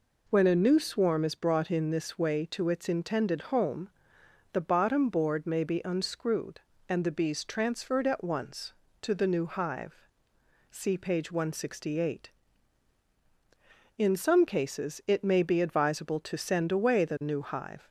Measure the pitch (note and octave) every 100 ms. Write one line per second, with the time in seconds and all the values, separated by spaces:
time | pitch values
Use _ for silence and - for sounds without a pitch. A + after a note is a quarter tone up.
0 | _ _ _ G3+ F#3 F3 G#3+ D4+ - -
1 | F3+ D#3+ D#3 - E3+ D#3+ D#3+ E3 D#3 D#3+
2 | - - D#3+ D3+ D#3+ - E3+ E3+ - E3+
3 | - A3 G#3+ D#3+ - C4 E3+ - F#3 _
4 | _ _ - _ _ F#3+ D#3+ F3 G#3 C#4+
5 | C4 F3 D#3 D#3 D#3+ D#3+ D#3+ E3+ F3+ F3+
6 | F3+ - A#3 G#3 - - _ _ - F3+
7 | E3+ D3+ D#3+ D3+ - - A3+ A#3 - C4
8 | C4 - F3 D3+ B2 - - _ _ _
9 | - F#3+ G3 F3 E3 - E3+ C3 - -
10 | _ _ _ _ _ _ _ - G3+ F#3
11 | F#3+ E3+ D#3 E3+ D#3+ D#3 C#3+ - D#3 D3+
12 | E3+ - - _ _ _ _ _ _ _
13 | _ _ _ _ _ _ _ - _ -
14 | G#3 F#3+ - F4+ E4+ F3+ C3+ - C#3+ -
15 | - G3+ G3 F#3 F3 F3 F3 D#3 D3 D3+
16 | D#3+ D#3 - E3 - F3+ E3 F#3+ A#3 A#3
17 | D#3+ D3 D3 D3 C#3+ C3+ - - -